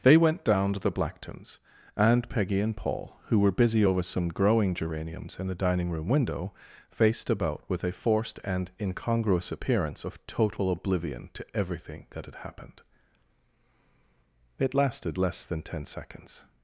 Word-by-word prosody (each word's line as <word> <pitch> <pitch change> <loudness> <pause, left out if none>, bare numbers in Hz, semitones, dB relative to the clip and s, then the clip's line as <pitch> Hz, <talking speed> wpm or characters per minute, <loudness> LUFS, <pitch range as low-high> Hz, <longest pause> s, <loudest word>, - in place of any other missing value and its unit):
They 140 +5 +11
went 165 0 +4
down 100 -2 +3
to 100 - -4
the - - 0
Blacktons, - - -6 0.4
and 120 +3 +4
Peggy 100 -4 0
and 110 +1 -1
Paul, - - -5
who 105 - +4
were 100 -1 +6
busy 110 +1 +4
over 95 -2 +4
some 90 -1 -1
growing 100 +2 +3
geraniums 80 +1 -6
in 95 - -4
the 95 - -3
dining 90 -1 0
room 80 0 -4
window, 115 - 0 0.4
faced 110 0 +2
about 80 -6 -1
with 90 -2 -3
a 90 0 -1
forced 110 +1 0
and 90 -1 -2
incongruous 100 -2 0
appearance - - -1
of - - -9
total 100 -3 0
oblivion 90 -3 -3
to - - -8
everything - - -5
that - - -9
had - - -15
happened. - - -14 1.8
It 135 0 0
lasted 140 -8 +1
less 95 -2 0
than 80 -3 -5
ten 80 -4 -7
seconds. - - -10
95 Hz, 160 wpm, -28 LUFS, 90-110 Hz, 1.8 s, They